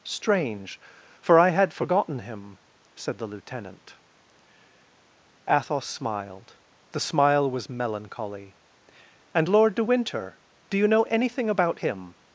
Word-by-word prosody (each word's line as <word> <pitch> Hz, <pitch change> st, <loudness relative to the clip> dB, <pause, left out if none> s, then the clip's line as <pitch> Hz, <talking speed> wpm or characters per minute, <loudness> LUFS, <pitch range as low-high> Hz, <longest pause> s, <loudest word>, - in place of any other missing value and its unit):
"Strange! 120 Hz, -, -2 dB, 0.4 s
for 170 Hz, -, +7 dB
I 175 Hz, +2 st, +8 dB
had 195 Hz, +2 st, +2 dB
forgotten 180 Hz, -7 st, 0 dB
him," 100 Hz, -5 st, -13 dB, 0.4 s
said -, -, -7 dB
the 115 Hz, -, -6 dB
lieutenant. 105 Hz, -1 st, -13 dB, 1.5 s
Athos -, -, +1 dB
smiled; 100 Hz, -3 st, -8 dB, 0.4 s
the -, -, -5 dB
smile 145 Hz, -2 st, +3 dB
was 125 Hz, -6 st, -6 dB
melancholy. 105 Hz, -4 st, -7 dB, 0.8 s
"And 160 Hz, 0 st, +3 dB
Lord 215 Hz, +4 st, +5 dB
de 230 Hz, -, 0 dB
Winter, 240 Hz, 0 st, -1 dB, 0.3 s
do 195 Hz, -, 0 dB
you 210 Hz, -, +5 dB
know 220 Hz, +1 st, +5 dB
anything 235 Hz, +1 st, -1 dB
about 180 Hz, -5 st, +1 dB
him?" 90 Hz, -4 st, -6 dB
145 Hz, 120 wpm, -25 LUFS, -, 1.5 s, I